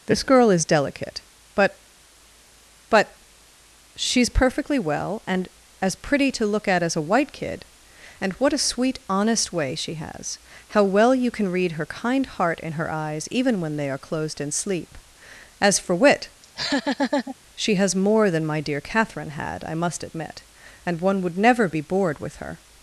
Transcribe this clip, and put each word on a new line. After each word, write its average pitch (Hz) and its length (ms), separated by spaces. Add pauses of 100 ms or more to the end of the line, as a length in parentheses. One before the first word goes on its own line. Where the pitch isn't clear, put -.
This 220 160
girl 254 260
is 170 160
delicate, - 560 (320)
but 196 260 (1080)
but 214 260 (800)
she's - 340
perfectly 262 500
well 156 480
and 185 200 (340)
as 190 140
pretty 277 360
to 233 140
look 208 220
at 180 160
as 170 120
a 170 60
white 220 300
kid! - 340 (560)
And 190 120
what 285 180
a 294 60
sweet, - 500
honest 208 460
way 151 220
she - 200
has! - 440 (300)
how 208 140
well 208 320
you 247 140
can 202 200
read 180 220
her 156 140
kind 262 400
heart 170 340
in 160 140
her 156 160
eyes, 156 420
even 240 280
when 156 160
they 143 140
are 135 80
closed 156 420
in 147 120
sleep! - 460 (600)
As 196 200
for 180 160
wit, 240 340 (1200)
she - 220
has 190 200
more 208 340
than 160 160
my 156 140
dear 143 200
Catherine 160 500
had, 123 340
I - 100
must 170 300
admit, - 400 (400)
and 175 160
one 190 220
would 175 160
never 226 300
be 156 140
bored 180 360
with - 180
her. 71 240 (220)